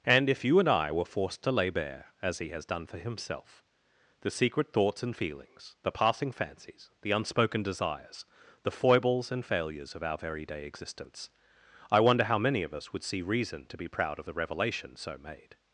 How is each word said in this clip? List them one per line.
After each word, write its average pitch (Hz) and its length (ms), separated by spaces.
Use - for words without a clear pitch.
And 135 260
if 135 140
you 135 140
and 190 100
I 80 240
were 85 140
forced - 380
to 135 80
lay 98 180
bare, 73 380
as 90 180
he 80 100
has 80 160
done 85 220
for - 100
himself, - 640
the 101 100
secret - 420
thoughts 101 300
and 120 120
feelings, - 680
the - 80
passing 117 400
fancies, - 580
the 101 100
unspoken 110 500
desires, 87 640
the - 80
foibles 123 600
and 127 140
failures 80 500
of 80 80
our 80 140
very 78 280
day 73 200
existence, - 640
I 107 80
wonder 120 240
how 110 160
many 113 240
of 76 100
us 73 200
would 95 100
see 95 180
reason 90 460
to - 100
be 85 100
proud 78 300
of 78 80
the 82 100
revelation 80 600
so 71 220
made. 71 380